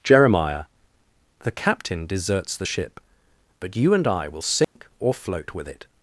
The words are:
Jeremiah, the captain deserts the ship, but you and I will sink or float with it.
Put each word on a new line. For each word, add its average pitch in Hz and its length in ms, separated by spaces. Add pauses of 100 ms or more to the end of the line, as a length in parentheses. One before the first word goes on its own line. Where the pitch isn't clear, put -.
Jeremiah, 90 600 (760)
the 117 80
captain - 560
deserts 95 500
the 95 80
ship, - 380 (580)
but 92 160
you 139 180
and 185 140
I 85 220
will 76 120
sink - 440 (160)
or 123 120
float 87 400
with 76 140
it. 69 200 (160)